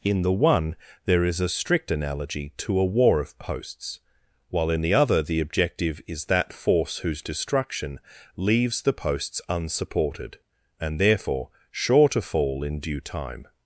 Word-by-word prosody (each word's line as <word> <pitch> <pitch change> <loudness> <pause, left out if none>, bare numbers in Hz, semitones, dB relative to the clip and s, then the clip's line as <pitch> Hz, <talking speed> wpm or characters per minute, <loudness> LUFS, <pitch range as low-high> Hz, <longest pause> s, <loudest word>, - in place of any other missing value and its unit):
In 100 -2 +1
the 90 - +2
one 85 -4 +3 0.3
there 90 -1 +4
is 90 0 0
a 90 -1 0
strict 165 - 0
analogy 75 -1 -4
to 95 -3 -1
a 95 - +4
war 115 -1 +5
of 75 0 -7
posts; - - -8 0.5
while 80 -2 0
in 80 0 0
the 80 +4 +2
other 140 - +5
the 80 +1 -2
objective 80 0 -1
is 80 -2 -6
that - - +2
force - - 0
whose 80 -3 -4
destruction 80 - -3 0.4
leaves 115 +5 +2
the 135 - +2
posts 70 - -3
unsupported 85 -2 -3 0.4
and 80 -1 -4
therefore 100 -11 +2 0.2
sure 145 +4 +5
to 120 - 0
fall 70 -6 -1
in 75 +1 -4
due 75 0 -5
time. - - -9
85 Hz, 160 wpm, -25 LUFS, 75-100 Hz, 0.5 s, war